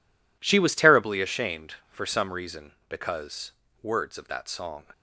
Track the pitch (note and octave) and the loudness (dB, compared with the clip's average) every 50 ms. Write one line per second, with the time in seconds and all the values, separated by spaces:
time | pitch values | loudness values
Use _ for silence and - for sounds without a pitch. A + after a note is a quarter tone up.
0 | _ _ _ _ _ _ _ _ - - - G3+ F3+ D3+ - - - D#3 D3 B2 | _ _ _ _ _ _ _ _ 0 2 4 4 4 2 2 8 8 10 10 8
1 | G2+ A2 G2+ F#2+ F#2+ - - - A#2+ G2 E2 D#2 D#2 D#2 - - _ _ - - | 6 2 -2 -2 -2 -2 -2 -4 -4 -4 -4 -8 -12 -18 -20 -20 _ _ -10 -10
2 | G2+ - - A#2 G2+ F#2+ F2+ F2+ F2+ E2+ E2+ D#2 D2+ D2+ _ _ _ _ - - | -8 -2 0 -2 -2 -2 -4 -8 -8 -10 -12 -14 -18 -18 _ _ _ _ -12 -8
3 | - - F2 D#2 D2 D2 - - - - _ _ _ _ _ _ - G#2+ A2+ G#2+ | -6 -6 -6 -6 -8 -12 -14 -14 -14 -16 _ _ _ _ _ _ -6 -4 -2 -2
4 | D2+ - - - C#2 - C#2 B1+ - - - - F#2 E2+ D2+ D2 D2+ _ - _ | -2 -4 -10 -16 -10 -10 -10 -10 -8 -10 -10 -10 -10 -10 -10 -12 -16 _ -20 _